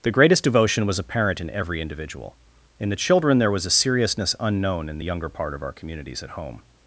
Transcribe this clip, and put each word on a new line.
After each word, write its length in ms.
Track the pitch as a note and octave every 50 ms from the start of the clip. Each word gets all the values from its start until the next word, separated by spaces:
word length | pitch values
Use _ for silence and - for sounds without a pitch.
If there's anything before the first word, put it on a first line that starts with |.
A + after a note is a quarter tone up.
| -
The 80 | A#2+
greatest 320 | G#2+ B2+ C#3+ E3 F3+ D#3+ -
devotion 440 | C#3+ A2+ A#2 A2 G#2 - A#2 G#2+
was 100 | G2 F#2
apparent 420 | F#2+ F#2 - - A#2+ G#2+ G2 F2+ -
in 120 | F2 D#2+
every 280 | - G2+ F#2 E2+ F2 D#2+
individual; 560 | D#2+ D#2 D2+ D2 D#2 D2+ - C#2 G#1+ G1+ - _ _ _ _ _ _ _ _ _
in 100 | G#2+ G2+
the 60 | G2+
children 420 | - - - F3+ F#3 D#3+ D3 C3+
there 140 | B2 A#2 G#2
was 160 | G2+ F#2+ E2+
a 20 | F2+
seriousness 640 | - - - C3 B2+ B2 A#2 G#2 - - G#2 - - -
unknown 500 | A#2+ G#2+ G#2 G2 G2 G2 F#2 E2+ D#2 D#2
in 80 | D2+
the 80 | D#2
younger 260 | D#2+ F2 F2 E2+ D#2+ D#2
part 260 | - - E2 D2+ C#2+
of 80 | C#2 C2+
our 80 | C2+
communities 500 | - - - D#2+ D#2+ D#2 C#2 C2+ B1 -
at 80 | - -
home. 320 | - - D#2+ C2+ A#1 A1 - _ _ _ _